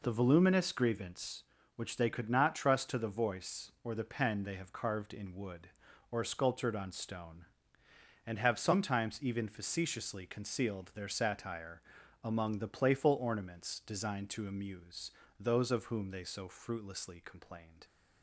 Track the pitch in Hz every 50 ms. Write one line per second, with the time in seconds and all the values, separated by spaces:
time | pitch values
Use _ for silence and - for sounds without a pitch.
0 | - 127 110 110 120 123 143 165 185 185 185 190 175 - - - 127 117 110 92
1 | 98 90 90 - - - - - - _ _ _ _ _ _ - 117 - - -
2 | 120 117 - - 117 107 123 127 143 - - - - 139 131 131 - - - 123
3 | 113 107 92 107 117 104 92 92 - - - - - - _ _ _ 117 113 107
4 | 110 - - - 139 117 107 101 98 101 98 92 95 92 - - - 113 107 107
5 | 104 - - 113 101 92 90 95 101 95 87 85 82 - _ _ - - - -
6 | _ _ - 117 117 - - - 139 127 117 - - 120 107 104 95 95 - -
7 | - - 95 90 85 82 80 82 85 - _ _ _ _ _ _ _ _ - -
8 | - - - _ _ - 110 101 117 123 113 - - - 180 196 196 - 135 117
9 | 113 110 - - 143 127 113 117 110 101 - - 104 - - 165 165 151 - 123
10 | - - - 98 92 - - 110 101 - - - 131 110 101 95 92 - - 107
11 | 101 98 - - 120 107 101 - - 98 87 82 82 82 85 85 _ - - -
12 | - - - _ - 113 113 113 110 110 107 101 110 101 - - 131 131 135 131
13 | - 151 143 135 123 120 113 104 95 90 87 87 - - - - _ - 107 95
14 | 110 107 101 98 98 95 - 113 107 98 98 101 101 98 95 87 85 87 - -
15 | - - _ - - - _ _ 101 120 120 123 127 120 127 113 - - 120 110
16 | 98 95 95 92 87 - - - 95 90 - - - - 117 113 104 98 95 -
17 | - - 87 85 _ - - 90 - - 92 85 82 82 80 85 - _ _ _
18 | _ _ _ _